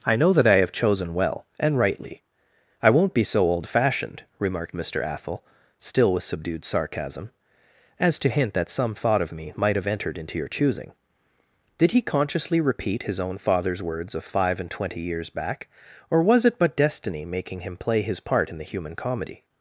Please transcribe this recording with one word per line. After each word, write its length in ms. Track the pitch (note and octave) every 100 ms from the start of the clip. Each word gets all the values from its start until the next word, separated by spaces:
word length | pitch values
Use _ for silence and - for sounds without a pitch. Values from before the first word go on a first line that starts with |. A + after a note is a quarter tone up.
I 120 | -
know 180 | A2+ E3+
that 140 | F3+ A2+
I 80 |
have 160 | G2 F#2
chosen 420 | - A2 G2 E2+
well 320 | E2+ F2+ - _ -
and 180 | D3+ C#3
rightly.' 440 | G2+ - - - _ _ _ _ _ _
'I 60 | A2+
won't 240 | C3 F#3+
be 100 | -
so 200 | G#2 G#2+
old 260 | F2 E2+ D#2+
fashioned,' 540 | A#2 C3 - - - - _
remarked 340 | G2 F2+ E2
Mister 300 | F2 E2 -
Athel, 400 | D2 D2 - F2 _ _ _ _
still 320 | - - A2+
with 120 | F#2
subdued 420 | - E2 E2 E2
sarcasm, 640 | - F2+ D#2 E2 C#2+ C#2+ G#2 _ _ _ _ _ _ _
'as 180 | F3 D#3
to 120 | C3
hint 260 | C#3+ A#2
that 160 | F#2 E2+
some 240 | - A#2+
thought 260 | G#2 A#2 G#2
of 140 | E2+
me 180 | D#2+ D#2+ -
might 180 | G#2 G2+
have 100 | F#2+
entered 320 | G#2 F2+ E2+
into 200 | D#2+ E2+
your 100 | C#2
choosing' 460 | - C#3+ A2 - _ _ _ _ _ _ _ _ -
(did 140 | E3+
he 100 | A#3+
consciously 580 | - C#3+ C#3+ E3 - E3
repeat 480 | D3 - G#2 G#2 -
his 100 | F#2
own 200 | F#2 F#2+
father's 420 | G#2+ F2+ F#2 F#2
words 340 | E2+ E2 F2+
of 80 | E2
five 380 | - G2 F#2 F#2
and 80 | E2+
twenty 320 | - F#2+ F2
years 300 | E2+ E2 E2
back, 400 | - D#2 - - _ - - _
or 120 | E3
was 220 | F3 A#3+
it 140 | A#3+ -
but 180 | E3+ -
destiny 480 | D3 - G#2+ D#2
making 360 | E2 F2+ - F#2
him 180 | F2+ F2+
play 240 | - A2+
his 180 | G2+ F#2+
part 300 | - B2+ D#2+
in 80 | D#2
the 120 | D2+
human 240 | G2 D#2
comedy?) 480 | - B2 B2 D#2+ - _ _